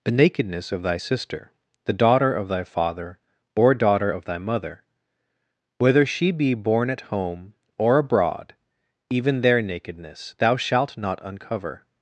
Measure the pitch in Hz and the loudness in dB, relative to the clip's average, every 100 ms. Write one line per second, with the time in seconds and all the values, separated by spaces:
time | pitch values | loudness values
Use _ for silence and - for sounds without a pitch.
0 | - 127 156 - 104 87 - 92 90 85 | 0 4 4 4 -4 -6 -6 -4 -2 -4
1 | - 127 - - - _ _ _ - 98 | -4 -6 -4 -10 -12 _ _ _ -6 2
2 | 113 131 131 104 95 92 90 - 85 85 | 4 4 2 -2 -4 -6 -4 -2 -2 -4
3 | 87 90 _ _ _ - 123 127 107 101 | -12 -14 _ _ _ 2 4 4 2 2
4 | 101 90 - 87 98 113 82 80 _ _ | 0 -4 -6 -8 -4 -6 -6 -14 _ _
5 | _ _ _ _ _ _ _ _ 127 131 | _ _ _ _ _ _ _ _ 4 4
6 | 139 - 175 165 139 117 104 113 123 131 | 2 0 -2 0 -2 0 0 0 0 -6
7 | - 101 90 87 92 _ _ - 113 139 | -6 -4 -4 -8 -14 _ _ -2 2 2
8 | 143 110 85 82 82 _ _ _ _ _ | 2 2 0 -4 -14 _ _ _ _ _
9 | _ 123 131 131 123 120 101 87 - 85 | _ -2 0 2 4 2 0 -8 -10 -14
10 | 80 73 - - 113 123 - 123 135 - | -16 -16 -18 0 2 2 0 0 0 -4
11 | 101 92 98 98 - 110 87 67 _ _ | -4 -4 -8 -14 -8 -6 -6 -10 _ _